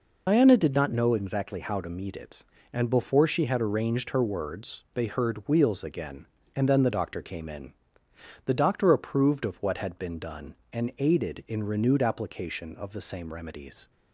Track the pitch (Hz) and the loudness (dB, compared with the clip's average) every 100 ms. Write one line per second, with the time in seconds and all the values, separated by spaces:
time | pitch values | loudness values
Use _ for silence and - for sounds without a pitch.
0 | _ _ 185 220 262 240 156 139 143 117 | _ _ 2 6 8 8 6 4 2 2
1 | 120 113 95 104 95 98 - 101 87 87 | 2 2 0 -4 -4 -8 -4 -4 -4 -6
2 | 98 80 62 - _ _ _ 123 120 127 | -8 -10 -14 -18 _ _ _ -4 0 0
3 | - 139 160 - 135 127 110 104 113 117 | 4 4 4 2 0 0 0 0 0 -2
4 | - 135 113 95 76 87 - - _ - | 0 0 0 -2 -6 -6 -8 -8 _ -4
5 | 113 - 120 110 - 160 131 98 80 87 | -4 0 -2 -2 0 4 4 2 -6 -8
6 | 76 69 - _ _ - 135 139 127 98 | -10 -12 -18 _ _ 0 4 4 4 2
7 | 85 87 - 87 80 76 67 _ _ _ | -4 -6 -8 -10 -8 -10 -14 _ _ _
8 | _ _ - - - 131 156 196 190 143 | _ _ -20 -10 -4 2 2 4 4 4
9 | - 139 139 143 104 - 98 92 95 87 | 2 2 2 2 -4 -2 -2 -2 -4 -6
10 | 90 82 82 76 73 - _ 117 117 - | -8 -6 -8 -10 -14 -18 _ -4 -4 0
11 | 143 170 95 76 - 110 104 104 117 139 | 2 2 0 -6 -6 -6 -2 0 2 4
12 | 117 - 104 - 87 - 80 80 90 101 | 2 0 -8 -6 -8 -8 -10 -10 -10 -6
13 | - 92 82 82 80 76 69 - - _ | -6 -6 -8 -10 -10 -12 -14 -16 -20 _
14 | _ | _